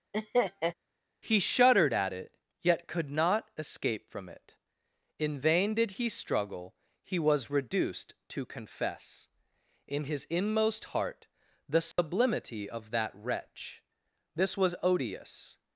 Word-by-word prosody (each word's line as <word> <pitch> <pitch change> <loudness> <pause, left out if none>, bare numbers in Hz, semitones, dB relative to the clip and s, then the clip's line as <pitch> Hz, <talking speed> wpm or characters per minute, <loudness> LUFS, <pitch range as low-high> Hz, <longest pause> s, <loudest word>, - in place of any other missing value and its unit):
He 220 -2 +4
shuddered 200 - +6
at 95 -1 0
it, 95 0 -10 0.2
yet 170 -1 +2
could 165 -4 -4
not 170 +9 +1
escape 130 -7 -1
from 95 - -10
it. 85 - -19 0.6
In 150 -2 -2
vain 175 +9 +3
did 230 -3 +2
he 235 +4 -2
struggle, 95 - -1 0.3
he 180 - -3
was 150 -6 +2
reduced 140 -4 -1
to - - -4
confess, - - -7 0.6
in 145 +1 -4
his 145 -1 -1
inmost 215 +4 +1
heart, - - -4 0.4
the 165 +3 +4
sublimity 165 - 0
of 110 -1 -10
that 110 -1 -1
wretch. 110 +5 -7 0.5
This 190 +4 +4
was 185 -2 +3
odious. 180 -10 -1
160 Hz, 120 wpm, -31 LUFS, 120-195 Hz, 0.6 s, shuddered